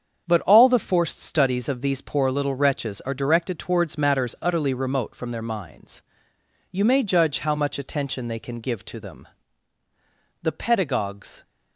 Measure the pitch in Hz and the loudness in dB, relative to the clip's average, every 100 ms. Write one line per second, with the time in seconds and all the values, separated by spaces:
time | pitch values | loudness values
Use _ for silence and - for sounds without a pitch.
0 | _ _ - 170 - 214 247 233 - 175 | _ _ 0 0 6 8 8 4 2 0
1 | 165 - - - 131 127 120 123 139 135 | 0 -6 -2 2 2 2 -2 -2 -2 -2
2 | - 147 131 135 139 131 143 135 110 101 | -2 0 0 0 -2 2 2 2 -6 -6
3 | - 131 139 165 - 175 - 175 170 - | -6 -4 0 0 0 -8 0 0 0 0
4 | 147 139 120 - 170 170 143 127 131 135 | 0 2 -2 -2 -2 0 0 0 0 -2
5 | 110 - 120 120 113 110 82 57 - - | -4 -6 -6 -4 -4 -6 -8 -16 -20 -20
6 | _ _ _ _ _ _ _ 180 214 269 | _ _ _ _ _ _ _ 0 2 2
7 | 208 180 160 - 156 151 147 - 135 147 | 2 2 2 0 -2 0 -2 -4 -6 -4
8 | 139 - 120 113 - 120 127 113 - 113 | -4 -4 -4 -6 -6 -6 -4 -4 -6 -10
9 | 95 67 - _ _ _ _ _ _ _ | -10 -14 -20 _ _ _ _ _ _ _
10 | _ _ _ _ 165 - - 226 143 123 | _ _ _ _ -6 -4 0 0 2 0
11 | 101 101 - - _ _ _ | -2 -8 -16 -20 _ _ _